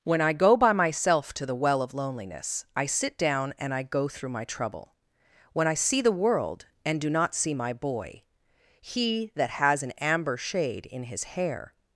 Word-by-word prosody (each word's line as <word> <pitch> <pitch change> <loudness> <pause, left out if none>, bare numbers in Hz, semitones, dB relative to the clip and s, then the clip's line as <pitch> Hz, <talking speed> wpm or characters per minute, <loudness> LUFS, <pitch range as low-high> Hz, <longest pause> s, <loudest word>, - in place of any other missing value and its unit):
When 165 0 +2
I 155 0 +4
go 195 +9 +7
by 240 -4 +7
myself 165 -4 +2
to 140 - -5
the 130 - -3
Well 140 +1 +2
of 130 +1 -8
Loneliness, 130 -9 -5
I 135 +1 0
sit 270 - 0
down 140 -4 +1
and 140 -1 -4
I 130 0 -2
go 140 +1 -1
through 135 -1 -9
my 115 -3 -6
trouble; - - -7 0.6
when 160 0 +2
I 160 - +2
see 265 - +3
the 235 -3 +5
world 215 +3 0 0.2
and 155 +1 0
do 150 - -2
not 160 +3 +1
see 155 - +1
my 120 -3 -3
boy, 120 -1 -7 0.6
he 225 -3 -1
that - - 0
has 145 -1 +3
an 125 - -7
amber 155 -3 +1
shade 180 +7 -3
in 130 -1 -10
his 120 0 -6
hair. 175 -8 -5
150 Hz, 195 wpm, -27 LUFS, 135-175 Hz, 0.6 s, go